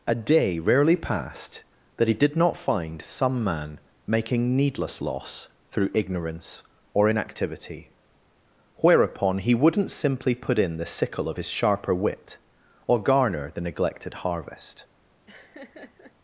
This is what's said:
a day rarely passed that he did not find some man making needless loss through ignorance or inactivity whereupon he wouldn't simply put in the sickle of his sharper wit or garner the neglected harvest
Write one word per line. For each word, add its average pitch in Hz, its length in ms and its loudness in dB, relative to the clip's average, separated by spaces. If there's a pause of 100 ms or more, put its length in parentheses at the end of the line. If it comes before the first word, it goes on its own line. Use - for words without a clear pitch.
a 117 80 2
day 113 440 2
rarely 139 360 4
passed - 680 -6 (340)
that 117 100 4
he 113 60 4
did 147 220 2
not 165 220 2
find 82 440 -2
some 127 420 0
man 76 360 -2 (280)
making 120 480 0
needless 135 460 0
loss - 460 -4 (200)
through 98 260 0
ignorance 87 720 -4 (300)
or 104 160 4
inactivity 85 840 -4 (880)
whereupon 107 580 4
he 113 140 2
wouldn't 160 380 2
simply 131 420 0
put 120 240 -2
in 85 200 0
the 82 80 -6
sickle - 420 -2
of 87 100 -4
his 87 140 -4
sharper 101 460 0
wit 92 440 -4 (480)
or 120 140 2
garner 98 500 0
the 87 100 -8
neglected 87 540 -4
harvest - 720 -8 (1400)